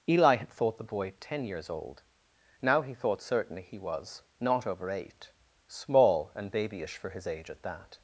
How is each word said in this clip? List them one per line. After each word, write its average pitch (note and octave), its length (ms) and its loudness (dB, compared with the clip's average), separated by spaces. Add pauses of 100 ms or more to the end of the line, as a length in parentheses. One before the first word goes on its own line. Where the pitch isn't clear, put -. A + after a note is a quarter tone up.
Eli E3 280 8
had A2 120 -8
thought A2+ 280 0
the - 60 -12
boy G2 360 -4
ten D3 260 -8
years F2+ 240 -8
old, D2+ 320 -8 (600)
now C3+ 200 4
he C3+ 120 -8
thought G#2+ 280 0
certainly F#2+ 440 -2
he - 140 -14
was E2+ 440 -8 (160)
not B2 280 0
over F#2 240 -4
eight, - 400 -10 (360)
small G#2 680 4
and G2+ 180 -8
babyish G2+ 460 -4
for - 140 -8
his F#2 160 -8
age D#2+ 220 -6
at D2+ 140 -14
that. F2 300 -10 (100)